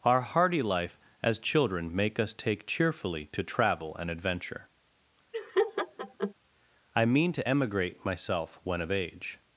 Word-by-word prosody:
Our 125 Hz, +1 st, +6 dB
hardy 165 Hz, +5 st, +3 dB
life 90 Hz, -4 st, -1 dB, 0.2 s
as 115 Hz, -2 st, +3 dB
children 95 Hz, -, +1 dB
make 105 Hz, +3 st, +1 dB
us 110 Hz, -1 st, +1 dB
take 110 Hz, -1 st, -2 dB
cheerfully 105 Hz, -, 0 dB
to -, -, -4 dB
travel 80 Hz, 0 st, +1 dB
and 85 Hz, 0 st, -5 dB
adventure. 90 Hz, +1 st, -4 dB, 2.3 s
I 115 Hz, 0 st, +6 dB
mean 150 Hz, +9 st, +5 dB
to 130 Hz, -4 st, -2 dB
emigrate 105 Hz, -9 st, +1 dB
myself -, -, -2 dB
when 90 Hz, -2 st, -2 dB
of 85 Hz, -, -4 dB
age." 95 Hz, -4 st, -3 dB
105 Hz, 130 wpm, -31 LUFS, 90-130 Hz, 2.3 s, Our